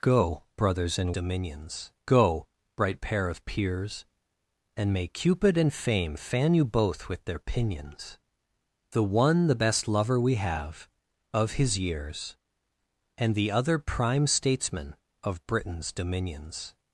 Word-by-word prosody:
Go, 100 Hz, -12 st, +3 dB
Brothers 90 Hz, -4 st, +1 dB
in 90 Hz, -2 st, -1 dB
dominions, 90 Hz, -3 st, -6 dB
go, -, -, +5 dB, 0.3 s
bright -, -, 0 dB
pair 105 Hz, -4 st, -1 dB
of 80 Hz, -5 st, -8 dB
Peers, 95 Hz, 0 st, -4 dB, 0.7 s
And 100 Hz, -2 st, 0 dB
may 90 Hz, -2 st, -1 dB
Cupid 180 Hz, -, +3 dB
and 155 Hz, -4 st, +4 dB
Fame 90 Hz, -10 st, -1 dB
fan 135 Hz, -, +1 dB
you 160 Hz, -3 st, +6 dB
both 110 Hz, -6 st, 0 dB
with -, -, -7 dB
their -, -, -6 dB
pinions! 85 Hz, -12 st, -6 dB, 0.7 s
The 115 Hz, -, +2 dB
one 135 Hz, -, +4 dB
the 140 Hz, -, +4 dB
best 110 Hz, -1 st, +2 dB
lover 110 Hz, +4 st, +2 dB
we 130 Hz, +2 st, +3 dB
have, 80 Hz, -6 st, -5 dB, 0.5 s
of 110 Hz, 0 st, +1 dB
his 130 Hz, -7 st, +2 dB
years 80 Hz, -5 st, -5 dB, 0.8 s
And 115 Hz, -2 st, +1 dB
the 105 Hz, 0 st, +1 dB
other 130 Hz, +9 st, +2 dB
Prime 140 Hz, +1 st, +1 dB
Statesman 130 Hz, -, +1 dB, 0.3 s
of 95 Hz, -4 st, -5 dB
Britain's 90 Hz, -9 st, -3 dB
dominions. 90 Hz, -4 st, -6 dB
105 Hz, 135 wpm, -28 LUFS, 90-125 Hz, 0.8 s, you